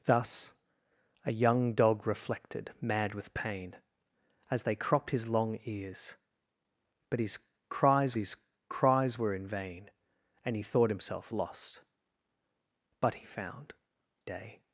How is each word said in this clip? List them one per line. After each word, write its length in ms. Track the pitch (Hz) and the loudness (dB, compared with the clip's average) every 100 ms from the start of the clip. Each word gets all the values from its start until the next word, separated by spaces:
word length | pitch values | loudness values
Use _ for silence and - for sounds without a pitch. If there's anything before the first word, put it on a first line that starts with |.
Thus 480 | - 120 120 - - _ _ _ _ _ _ _ | 4 4 2 -6 -8 _ _ _ _ _ _ _
a 60 | - | -4
young 420 | 113 117 123 123 | 2 4 4 2
Dog 340 | 113 110 107 113 | 6 6 6 0
reflected, 640 | 104 - 113 - - - - | -4 -4 -8 -8 -10 -10 -8
mad 320 | 113 107 104 | -2 0 -2
with 200 | 98 - | -4 -8
pain, 420 | - 113 98 90 - _ _ _ _ _ _ _ | -8 -6 -6 -10 -16 _ _ _ _ _ _ _
As 140 | 123 | -2
they 120 | - | -2
cropped 360 | 113 - 143 - | -2 2 0 2
his 180 | 127 113 | -4 0
long 300 | 113 113 110 | 0 0 -4
ears, 520 | 120 104 98 90 - - _ _ _ _ _ _ _ _ _ | -8 -8 -8 -8 -10 -10 _ _ _ _ _ _ _ _ _
but 100 | 120 | -2
his 200 | 110 - _ _ _ | -2 -4 _ _ _
cries 480 | - 143 139 139 117 | 4 6 6 2 0
his 200 | 101 - _ _ _ | -4 -8 _ _ _
cries 500 | - 135 131 131 117 | 2 4 6 2 0
were 160 | 110 | -2
in 120 | 95 98 | -2 -4
vain, 440 | 104 95 87 104 _ _ _ _ _ | -6 -6 -12 -18 _ _ _ _ _
And 120 | 123 110 | -4 -4
he 60 | |
thought 280 | 101 123 113 | 0 4 4
himself 420 | 98 - 90 - | 2 -4 -8 -6
lost; 500 | 107 85 - - - _ _ _ _ _ _ _ _ _ _ _ _ | -4 -4 -6 -16 -18 _ _ _ _ _ _ _ _ _ _ _ _
but 160 | 123 - | 0 0
he 100 | - | -12
found, 480 | - 92 127 147 - _ _ _ _ | -10 -10 -10 -18 -20 _ _ _ _
day. 360 | - 92 107 - _ | -12 -12 -14 -20 _